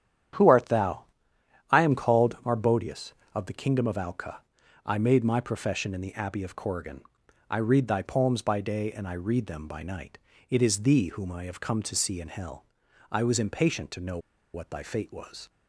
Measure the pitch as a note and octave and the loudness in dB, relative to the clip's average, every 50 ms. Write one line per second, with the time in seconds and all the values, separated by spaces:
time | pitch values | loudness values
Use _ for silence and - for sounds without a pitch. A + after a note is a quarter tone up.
0 | _ _ _ _ _ _ - - G3+ F3 C3 B2 - - A#2 A2 G2+ F#2 D#2+ - | _ _ _ _ _ _ 2 6 8 10 10 8 6 2 0 2 2 0 -2 -6
1 | - _ _ _ _ _ _ _ _ _ _ _ _ _ C3+ D3+ E3 D#3 C3 - | -12 _ _ _ _ _ _ _ _ _ _ _ _ _ 4 6 6 4 2 2
2 | - - A#2 A#2 A#2+ A#2 - - - B2 A#2+ A2 G2+ A#2 A#2 A#2 G2 D2+ C#2+ - | 4 4 6 6 4 4 2 -4 -4 -4 -2 2 2 2 2 2 0 -6 -10 -12
3 | - - _ _ _ _ _ G#2 F#2+ - - - - C#3 C3+ B2+ A#2+ A2+ G2+ G#2 | -16 -18 _ _ _ _ _ -8 -8 -8 -12 -4 -2 0 0 2 0 0 -2 -2
4 | F#2 F2 F2 - - E2+ - - _ _ _ _ _ _ _ _ _ - G#2 G#2+ | -6 -6 -8 -10 -12 -12 -14 -16 _ _ _ _ _ _ _ _ _ -4 -2 0
5 | A2 A#2+ C3 B2+ A2+ A#2 A2+ B2 B2 - A2+ - - A2 F#2 - - G#2 F#2 F2+ | 4 4 4 4 4 2 0 0 -2 -4 -8 -4 -4 -4 -4 -4 -6 -6 -6 -6
6 | F#2+ F#2+ - - G#2 G2 - G#2 F#2+ F2+ - - - G#2+ F#2 F2 D#2+ D2 C#2 B1+ | -8 -8 -8 -6 -8 -6 -6 -6 -8 -8 -10 -8 -6 -6 -6 -6 -8 -12 -16 -16
7 | _ _ _ _ _ _ _ _ _ _ - A2 A2+ A2 C3 C#3 C3 A2 G#2+ F#2 | _ _ _ _ _ _ _ _ _ _ -4 -2 2 4 4 4 4 2 -2 -2
8 | - - - C3+ B2+ C3 B2 A2 - - G#2 G#2 G2 A2+ G#2+ G#2+ G#2 A2 G#2 G#2+ | -2 -2 0 0 2 2 0 0 0 -2 -2 0 -2 -2 -4 -2 -4 -4 -6 -6
9 | G2+ F#2 F2+ F2+ F2 G#2 A#2+ B2+ A2 G2+ E2 D#2 D#2 D#2 D2+ D2+ D#2+ F2 F#2+ F2 | -8 -6 -6 -6 -2 0 0 0 -2 -4 -10 -10 -10 -10 -10 -10 -8 -8 -8 -8
10 | - - - - _ _ _ _ _ _ C3 B2 B2 A2+ G2 G2+ G#2+ C3+ D3 C3+ | -10 -14 -18 -20 _ _ _ _ _ _ 2 2 4 4 2 2 4 4 4 4
11 | F#2+ D#2+ - - G2 F2+ F2+ F2 F2+ F2+ F2 - - - A2+ A2 G#2 - - - | 4 0 -4 -8 -8 -8 -8 -8 -10 -10 -10 -8 -4 -2 -2 -2 -2 -4 -2 -2
12 | - - G2 F2 E2 D#2+ - G#2+ F#2 - - - _ _ _ _ _ _ _ _ | -2 -2 -4 -8 -8 -10 -10 -10 -10 -10 -12 -14 _ _ _ _ _ _ _ _
13 | - _ - G#2+ A#2+ A#2+ A#2+ A#2 A2 G2 - - D#3+ E3 - - E2 - - F#2+ | -12 _ 0 0 2 2 2 2 0 -2 0 2 2 2 2 -2 -10 -10 -10 -8
14 | F2+ F2+ F2+ F2 - _ _ _ _ _ - E2+ E2 _ D#2 D2 C#2+ - - A2+ | -8 -6 -8 -8 -10 _ _ _ _ _ -12 -12 -10 _ -12 -12 -10 -6 -4 -6
15 | G2 - - E2 D2 - - - - - _ _ _ | -6 -6 -10 -14 -14 -14 -16 -18 -18 -20 _ _ _